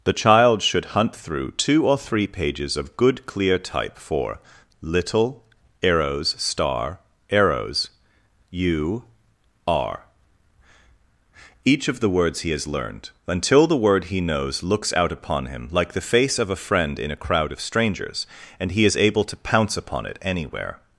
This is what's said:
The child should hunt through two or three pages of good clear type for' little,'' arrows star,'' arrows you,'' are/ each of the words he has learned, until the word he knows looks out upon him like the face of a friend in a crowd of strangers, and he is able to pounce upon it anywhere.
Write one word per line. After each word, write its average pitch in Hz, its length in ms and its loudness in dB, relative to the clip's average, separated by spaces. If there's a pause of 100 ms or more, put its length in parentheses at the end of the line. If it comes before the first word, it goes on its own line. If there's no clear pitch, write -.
The 98 100 0
child 110 480 6
should - 240 0
hunt 110 300 0
through 69 360 -6
two 143 360 2
or 139 100 4
three 107 300 -2
pages 71 480 -4
of 69 220 -8
good 127 280 2
clear 95 340 2
type - 380 -6
for' 58 420 -4 (420)
little,'' 98 640 0 (400)
arrows 78 540 0
star,'' 67 640 -4 (300)
arrows 73 600 0 (600)
you,'' 87 540 0 (640)
are/ 62 380 -2 (1600)
each 147 240 2
of 127 120 -4
the 110 100 2
words 87 320 2
he 85 120 -4
has 73 160 -4
learned, 62 420 -8 (180)
until 127 400 4
the 165 80 2
word 101 300 4
he 92 160 -4
knows 71 420 -2
looks 104 300 -2
out 87 180 0
upon 71 360 -6
him 62 240 -12
like 87 200 0
the 92 100 -4
face 127 380 2
of 107 100 -2
a 95 60 -2
friend 82 420 -2
in 73 140 -6
a 76 60 -8
crowd 78 340 -2
of 69 80 -12
strangers, - 680 -4 (340)
and 92 120 -4
he 104 140 4
is 95 100 4
able 107 300 2
to - 100 -12
pounce - 400 0
upon - 300 -8
it - 160 -10
anywhere. 69 580 -6 (200)